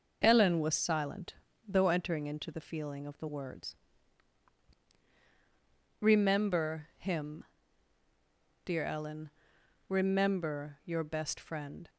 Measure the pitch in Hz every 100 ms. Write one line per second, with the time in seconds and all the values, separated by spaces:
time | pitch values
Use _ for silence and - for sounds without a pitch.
0 | _ _ - 233 190 170 151 - - 160
1 | 143 - 170 - _ _ 214 190 185 175
2 | 180 160 147 151 - 156 - 160 147 139
3 | 143 - 156 147 131 - - - _ _
4 | _ _ _ _ _ _ _ - _ _
5 | _ _ _ _ _ _ _ _ _ _
6 | 214 214 196 196 208 180 156 160 151 _
7 | 190 165 147 151 - _ _ _ _ _
8 | _ _ _ _ _ _ - 170 151 156
9 | 151 156 156 _ _ _ _ _ _ 190
10 | 190 196 196 190 160 147 147 143 - 165
11 | 156 156 151 - - 156 143 156 170